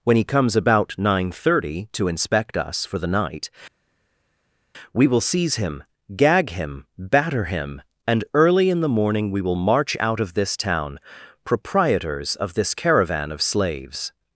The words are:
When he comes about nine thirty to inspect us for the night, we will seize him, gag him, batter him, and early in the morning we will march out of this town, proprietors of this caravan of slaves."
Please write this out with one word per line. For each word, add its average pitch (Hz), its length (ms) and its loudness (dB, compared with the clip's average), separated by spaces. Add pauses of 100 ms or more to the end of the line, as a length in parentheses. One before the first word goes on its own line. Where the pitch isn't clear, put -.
When 117 140 4
he 113 60 4
comes 127 320 0
about 110 420 2
nine 95 340 2
thirty 95 600 -2
to 98 160 -2
inspect 95 500 -2
us - 300 -6
for 98 100 -6
the 85 160 -2
night, 85 380 -4 (1400)
we 135 160 4
will 120 140 4
seize 175 340 -2
him, 80 280 -4 (300)
gag 151 360 4
him, 76 360 -8 (120)
batter 135 480 0
him, 71 340 -6 (260)
and 113 280 0
early 180 360 4
in 175 100 0
the 147 160 0
morning 107 340 0
we 98 100 0
will 90 140 0
march 107 460 0
out 113 180 0
of 95 160 -4
this 101 220 -2
town, 76 420 -4 (460)
proprietors 95 920 -2
of 90 200 -6
this 104 200 -2
caravan 85 560 0
of 76 100 -10
slaves." 73 720 -4 (240)